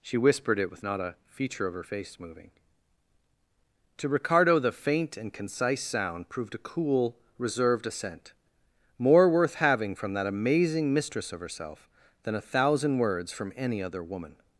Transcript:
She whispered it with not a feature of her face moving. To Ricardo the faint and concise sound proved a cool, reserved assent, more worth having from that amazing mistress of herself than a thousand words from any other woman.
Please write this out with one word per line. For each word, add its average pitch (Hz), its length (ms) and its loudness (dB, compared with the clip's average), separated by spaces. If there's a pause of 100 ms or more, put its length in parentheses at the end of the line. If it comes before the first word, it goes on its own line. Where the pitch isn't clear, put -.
She - 160 -4
whispered 117 420 4
it 92 120 -2
with - 140 -14
not 101 180 -4
a 90 160 -6 (100)
feature 123 400 -6
of 87 80 -6
her 90 80 -10
face 101 400 -10
moving. 85 300 -16 (1500)
To 147 100 -4
Ricardo 170 520 4
the 123 120 2
faint 156 440 -2
and 107 160 -8
concise 123 500 -2
sound 90 460 -4
proved 117 260 -8
a 113 40 -10
cool, 135 600 0 (200)
reserved 120 480 0
assent, 95 480 -10 (640)
more 160 320 8
worth 165 260 2
having 113 400 2
from 98 180 -6
that 98 120 -2
amazing 147 640 0
mistress 139 400 -2
of 87 80 -10
herself 80 480 -12 (360)
than 110 100 -4
a 104 80 -4
thousand 139 560 2
words 92 340 0
from 98 240 -8
any 120 260 -4
other 90 220 -6
woman. 85 320 -10 (240)